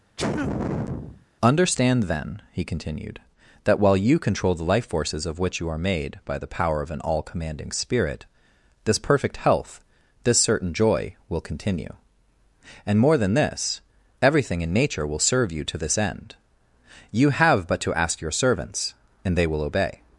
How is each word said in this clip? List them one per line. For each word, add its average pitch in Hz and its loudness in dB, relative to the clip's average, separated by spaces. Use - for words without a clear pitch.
"Understand 127 2
then" 85 -6
he 90 -4
continued - -8
"that 104 4
while 98 6
you 131 4
control 92 0
the 82 -4
life 101 2
forces 78 -4
of 80 -6
which 90 -2
you 82 -4
are 78 -4
made, 82 -2
by 71 -6
the 71 -8
power 78 -2
of 76 -8
an 78 -6
all 78 -2
commanding 80 -8
spirit, 85 -4
this 107 2
perfect - 0
health, - 0
this 120 4
certain 92 0
joy 98 0
will 82 -2
continue. 73 -6
And 104 4
more 151 6
than 101 2
this - 0
everything 123 2
in 82 -2
Nature 107 0
will 73 -4
serve 127 2
you 78 -6
to - -6
this 78 -2
end. - -4
You 135 4
have 135 4
but 90 0
to - -2
ask 82 0
your 78 -6
servants - -2
and 87 0
they 87 4
will 78 -2
obey. 85 -2